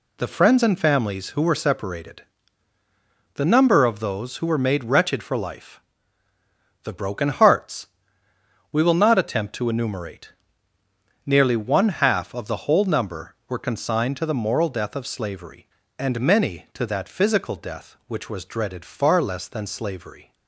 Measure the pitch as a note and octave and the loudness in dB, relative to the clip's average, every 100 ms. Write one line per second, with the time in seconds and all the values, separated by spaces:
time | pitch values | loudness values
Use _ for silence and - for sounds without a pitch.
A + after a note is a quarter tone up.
0 | _ _ A#2+ - F#3 B3+ A3+ F#3 D#3 C#3+ | _ _ -8 4 4 6 4 2 2 2
1 | G#2+ G2 - - E3 D3+ D3+ C3+ G2 E2+ | 0 -4 -6 -2 0 0 0 0 -4 -8
2 | E2 - _ _ _ _ _ _ _ _ | -10 -20 _ _ _ _ _ _ _ _
3 | _ _ _ - D3 A#3+ C4 F3+ B2 G#2+ | _ _ _ -4 2 4 6 6 4 2
4 | G#2+ G2 B2 - E3 D#3 C3 C#3+ A2+ C#3 | -4 -4 -6 -6 -2 0 2 0 2 2
5 | F3+ B2 - B2 F#2 - - - _ _ | 2 -4 -4 -4 -4 -10 -18 -20 _ _
6 | _ _ _ _ _ _ _ _ - F#2+ | _ _ _ _ _ _ _ _ -12 -6
7 | G2 G#2 C#3+ - G#3+ A2+ - - - _ | -6 -2 -4 6 6 6 -2 -16 -16 _
8 | _ _ _ _ _ _ _ D3+ E3+ E3+ | _ _ _ _ _ _ _ 0 2 4
9 | G#3+ G#3+ - A#2 G#2 - A#2 A2+ A2+ G2 | 4 4 2 -4 -4 -4 -2 0 -2 -4
10 | E2 D2+ - _ _ _ _ _ _ _ | -10 -14 -20 _ _ _ _ _ _ _
11 | _ _ - C#3 C3 A#2 G#2 D3 A3 D#3 | _ _ 2 4 4 2 2 2 2 2
12 | C3+ G2 F2+ B2 G#2+ G#2+ - E3 G3 D3 | 0 0 -4 -10 -6 -4 0 2 2 0
13 | G2 E2 E2 _ _ B2+ - A2 - A2+ | -2 -8 -12 _ _ -6 -4 -6 -2 -2
14 | B2 C#3 D#3 C#3 A2 C3 E3 A#2 G#2+ C#3+ | -2 -2 -2 -2 0 0 0 -2 -4 -6
15 | - - G#2+ F#2+ F2 C2+ _ _ _ - | -10 -6 -6 -6 -12 -18 _ _ _ -6
16 | C#3 A#2 C3 A3 C3 E2+ _ - A#2 G2+ | -4 0 2 2 0 -6 _ -6 -4 -4
17 | F#2 - G#3+ G#3+ - F#2 F2+ D#2+ - _ | -6 -2 0 0 -2 -8 -8 -10 -14 _
18 | _ A2 - G2+ - A2+ G#2 F2+ - - | _ -8 -6 -10 -6 -6 -6 -6 -14 -2
19 | C#3+ F3+ A#2+ F2+ - A2+ G2+ - G#2+ F#2+ | 2 2 0 -6 -8 -8 -8 -6 -6 -8
20 | D#2+ D2 - _ | -12 -20 -20 _